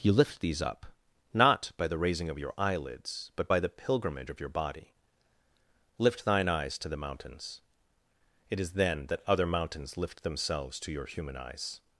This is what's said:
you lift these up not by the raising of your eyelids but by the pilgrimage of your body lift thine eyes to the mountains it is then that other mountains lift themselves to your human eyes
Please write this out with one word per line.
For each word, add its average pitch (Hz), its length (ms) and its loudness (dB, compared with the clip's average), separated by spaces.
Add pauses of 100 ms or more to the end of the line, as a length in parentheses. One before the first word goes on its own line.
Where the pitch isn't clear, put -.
you 104 80 6
lift 110 280 6
these 78 240 -2
up 62 240 -4 (440)
not 123 460 4
by 85 100 0
the 82 100 -2
raising 85 300 0
of 73 120 -6
your 71 180 -8
eyelids 80 800 -4
but - 160 0
by 92 100 6
the 90 80 2
pilgrimage 80 640 -2
of 76 120 -12
your 71 100 -6
body 76 440 -6 (1040)
lift - 280 4
thine 98 240 4
eyes 73 300 -2
to 87 100 -8
the 76 80 -4
mountains 69 640 -10 (880)
it 98 100 -2
is 90 140 -4
then 85 320 2
that - 200 -4
other 92 200 4
mountains 82 500 -2
lift - 260 -4
themselves 73 580 -4
to - 120 -8
your 69 140 -6
human 71 320 -8
eyes - 420 -10 (200)